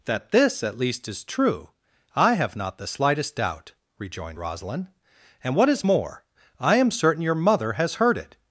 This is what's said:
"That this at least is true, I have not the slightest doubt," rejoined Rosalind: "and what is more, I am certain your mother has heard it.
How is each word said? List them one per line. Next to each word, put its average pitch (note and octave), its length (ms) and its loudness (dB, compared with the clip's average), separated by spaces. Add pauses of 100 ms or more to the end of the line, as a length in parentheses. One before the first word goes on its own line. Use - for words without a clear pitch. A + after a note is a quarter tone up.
"That - 260 -4
this C4 320 4
at G#2+ 160 -4
least B2+ 280 -4
is G#2 160 -10
true, C#3 460 -2 (460)
I G#3+ 180 4
have D3+ 220 -2
not G2 240 -6
the G2 80 -10
slightest C#3+ 480 -2
doubt," F2 380 -6 (260)
rejoined E2+ 400 -10
Rosalind: F#2 500 -6 (560)
"and C3 140 -2
what B3+ 100 4
is C4+ 180 0
more, D3 440 0 (340)
I F3 160 4
am B3+ 140 4
certain D#3+ 320 0
your D#3+ 120 0
mother D#3+ 380 2
has E3 220 -2
heard A#3 240 2
it. - 180 -14 (140)